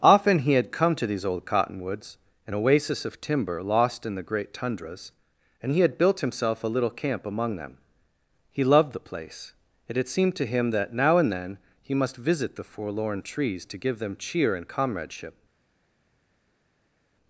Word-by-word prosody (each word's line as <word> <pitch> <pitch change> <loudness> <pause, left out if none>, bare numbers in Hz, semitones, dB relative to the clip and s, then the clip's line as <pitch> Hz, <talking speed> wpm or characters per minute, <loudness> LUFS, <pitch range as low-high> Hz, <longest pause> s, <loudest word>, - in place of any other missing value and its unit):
Often 200 -3 +9
he 145 +1 +3
had 125 -2 +3
come 165 0 +3
to 125 - -2
these 100 -3 -3
old 90 -2 -3
cottonwoods, 95 +3 -2 0.3
an 100 - -5
oasis 135 +8 +3
of - - -8
timber 115 - -2
lost 115 +4 +2
in 105 -3 -4
the 95 - -6
great 105 0 -4
tundras, 120 -7 -7 0.5
and 135 +4 -1
he 185 - +4
had 170 - +3
built 190 +2 +4
himself 120 -4 -1
a 110 - 0
little 120 0 +1
camp 125 -2 -4
among 105 0 -3
them. 70 -4 -13 0.7
He 135 - -1
loved 145 0 +6
the - - -6
place. - - -11 0.4
It 120 - -5
had 130 - +1
seemed 185 +6 +2
to 140 - 0
him 120 0 0
that 105 +2 -1
now 150 +8 +5
and 170 - +5
then 90 +1 -6 0.2
he 135 - -6
must 130 -1 0
visit 145 +5 -1
the - - -9
forlorn 105 -1 -5
trees 115 - -4
to 100 - -10
give 125 +2 -3
them 100 -3 -5
cheer 170 - 0
and 85 -1 -10
comradeship. 125 -9 -5
120 Hz, 180 wpm, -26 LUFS, 105-140 Hz, 0.7 s, Often